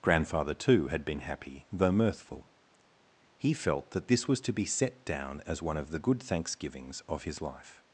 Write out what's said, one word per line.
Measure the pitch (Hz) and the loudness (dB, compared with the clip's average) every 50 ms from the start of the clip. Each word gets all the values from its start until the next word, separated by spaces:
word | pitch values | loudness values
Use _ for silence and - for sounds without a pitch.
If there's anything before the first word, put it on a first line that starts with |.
Grandfather, | - 92 85 80 78 - - 80 76 73 73 | 6 6 6 6 4 2 0 -2 0 0 -4
too, | - - - 127 101 73 | 0 4 6 6 6 6
had | 65 82 78 71 | 0 -2 -4 -2
been | 78 76 73 | -4 -6 -6
happy, | - 78 73 - - 69 67 69 - _ | -6 -8 -8 -8 -10 -16 -16 -16 -14 _
though | 101 87 95 92 | 0 2 4 4
mirthful. | 92 104 113 107 - - - - - - - _ _ _ _ _ _ _ _ _ _ _ _ _ _ _ _ _ _ | 6 4 4 2 2 -2 -12 -14 -16 -16 -16 _ _ _ _ _ _ _ _ _ _ _ _ _ _ _ _ _ _
He | _ - 143 156 | _ 0 0 0
felt | - - 92 73 69 - - | 2 0 0 0 0 -4 -4
that | - 95 - | -6 -6 2
this | - 123 117 - | 4 2 2 4
was | - 135 - | 0 0 0
to | - - - | 0 -2 -2
be | 110 98 | -2 -2
set | - - - 135 - - - - | -2 0 0 0 0 -2 -8 -6
down | - 82 69 69 67 69 - - | -6 -4 -4 -4 -6 -8 -10 -6
as | - 80 - | -6 -6 -4
one | 82 80 78 | -2 -2 -2
of | 78 69 71 | -2 -4 -4
the | 80 | -6
good | 82 - 120 131 123 | -2 0 0 0 0
Thanksgivings | - - 92 85 - - - _ - 71 67 67 65 65 67 - - | 0 -2 -2 -2 -2 -4 -8 _ -8 -10 -10 -10 -14 -12 -14 -14 -8
of | - 76 73 - | -6 -6 -6 -6
his | 82 76 - | -8 -8 -6
life. | 80 71 67 - - - - - _ _ | -8 -10 -10 -12 -18 -20 -20 -20 _ _